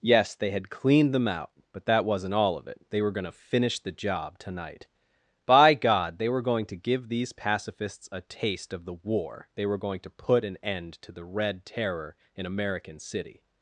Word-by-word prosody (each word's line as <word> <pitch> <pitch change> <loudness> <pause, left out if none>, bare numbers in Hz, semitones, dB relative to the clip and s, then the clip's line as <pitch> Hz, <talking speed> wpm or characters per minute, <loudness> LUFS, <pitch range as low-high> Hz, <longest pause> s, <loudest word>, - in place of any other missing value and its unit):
Yes, - - +6
they 105 - -2
had 95 0 -5
cleaned 145 +1 +5
them 125 -3 +3
out. 90 -6 -4 0.2
But - - -13
that 110 0 +5
wasn't 100 -2 -2
all 105 -4 +3
of - - -16
it, - - -13
they 105 - 0
were 105 0 +1
going 105 -1 -4
to 85 - -7
finish 120 +4 0
the - - -8
job - - -5
tonight, 90 -3 -11 0.6
by 150 +4 +10
God! 85 -9 +2
They 115 - -1
were 130 +1 0
going 115 -3 0
to 100 - -11
give 120 +6 -2
these 120 +1 -2
pacifists 105 -1 -4
a 95 -1 -8
taste 100 -1 -5
of 85 -1 -10
the 90 -1 -10
war, 105 +5 -4
they 100 0 -2
were 100 0 0
going 95 -2 -5
to - - -15
put 120 -3 +2
an 95 -3 -7
end 90 -5 -5
to - - -16
the 85 0 -14
Red 100 0 -3
Terror - - -5 0.2
in 95 - -7
American 95 -5 -5
City! - - -8
105 Hz, 210 wpm, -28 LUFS, 95-115 Hz, 0.6 s, by